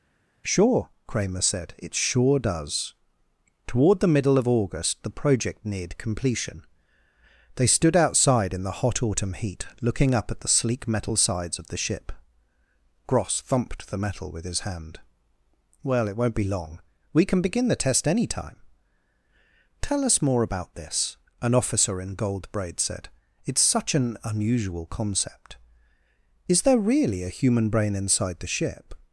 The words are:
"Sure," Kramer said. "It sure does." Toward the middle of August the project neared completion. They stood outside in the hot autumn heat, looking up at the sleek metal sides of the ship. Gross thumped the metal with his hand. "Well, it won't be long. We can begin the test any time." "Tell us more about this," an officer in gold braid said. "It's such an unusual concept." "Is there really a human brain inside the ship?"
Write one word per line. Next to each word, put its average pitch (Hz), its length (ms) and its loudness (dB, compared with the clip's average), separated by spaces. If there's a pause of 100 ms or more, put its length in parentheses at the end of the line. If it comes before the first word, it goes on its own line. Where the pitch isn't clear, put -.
(460)
"Sure," 190 440 2 (160)
Kramer 95 340 -4
said. 87 380 -2
"It - 160 -12
sure 131 440 2
does." 85 540 -4 (720)
Toward 170 360 4
the - 60 4
middle 139 300 4
of 120 100 2
August 104 560 0
the 110 60 -6
project 117 560 0
neared 95 320 -6
completion. 113 720 -4 (880)
They 127 100 2
stood 165 320 4
outside 127 560 4
in 92 100 -4
the 95 200 -4
hot 123 180 0
autumn 101 320 -2
heat, - 320 -6 (160)
looking 127 320 2
up 110 180 0
at 113 100 -6
the - 80 -6
sleek - 380 0
metal 110 300 -2
sides 90 400 -2
of 85 120 -16
the - 100 -6
ship. - 340 -6 (960)
Gross 120 320 0
thumped - 480 -2
the 98 100 -6
metal 98 340 -4
with 85 120 -10
his 87 180 -6
hand. 82 380 -10 (800)
"Well, 123 280 0
it 98 80 -8
won't 120 180 0
be 110 80 0
long. 85 380 -4 (320)
We 165 100 6
can 190 160 2
begin 226 300 0
the 143 60 4
test - 300 0
any 190 220 2
time." - 320 -8 (1200)
"Tell 285 240 -2
us - 180 2
more 127 220 2
about 92 320 -6
this," - 400 -6 (260)
an 120 120 0
officer 113 480 0
in 95 140 -8
gold 98 360 -6
braid 92 300 -6
said. - 260 -6 (380)
"It's 127 160 -2
such - 340 2
an 120 300 2
unusual 107 640 0
concept." - 680 -4 (960)
"Is 175 140 2
there 262 160 6
really 196 440 2
a 92 120 -6
human 117 340 4
brain 107 260 2
inside 98 460 -2
the 87 60 -6
ship?" - 460 -6 (200)